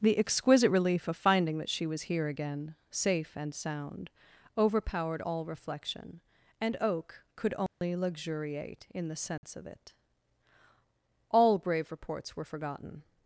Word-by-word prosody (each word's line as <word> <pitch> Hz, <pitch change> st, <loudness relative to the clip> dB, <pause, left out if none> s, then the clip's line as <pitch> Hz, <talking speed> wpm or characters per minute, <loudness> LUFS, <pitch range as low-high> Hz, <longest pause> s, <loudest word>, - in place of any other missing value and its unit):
The 220 Hz, 0 st, +6 dB
exquisite 240 Hz, +3 st, +7 dB
relief 180 Hz, -2 st, +3 dB
of 165 Hz, -, -1 dB
finding 175 Hz, -4 st, +4 dB
that -, -, -6 dB
she 170 Hz, -, 0 dB
was 155 Hz, 0 st, -3 dB
here 165 Hz, -3 st, -1 dB
again, 150 Hz, +1 st, -6 dB
safe 175 Hz, -6 st, 0 dB
and 150 Hz, 0 st, -6 dB
sound, 145 Hz, -1 st, -7 dB, 0.5 s
overpowered 195 Hz, -7 st, +1 dB
all 165 Hz, -1 st, -3 dB
reflection, 155 Hz, +1 st, -8 dB, 0.4 s
and 225 Hz, +2 st, 0 dB
Oak 180 Hz, -7 st, -2 dB
could 215 Hz, -2 st, -1 dB
only 175 Hz, -2 st, -2 dB
luxuriate 160 Hz, -4 st, -5 dB
in 175 Hz, -3 st, -5 dB
the 155 Hz, -, -7 dB
sense 155 Hz, -3 st, -6 dB
of -, -, -13 dB
it. -, -, -17 dB, 1.4 s
All 225 Hz, -2 st, +8 dB
brave 165 Hz, -3 st, -1 dB
reports 160 Hz, 0 st, -9 dB
were -, -, -6 dB
forgotten. 150 Hz, 0 st, -9 dB
165 Hz, 140 wpm, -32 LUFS, 155-190 Hz, 1.4 s, All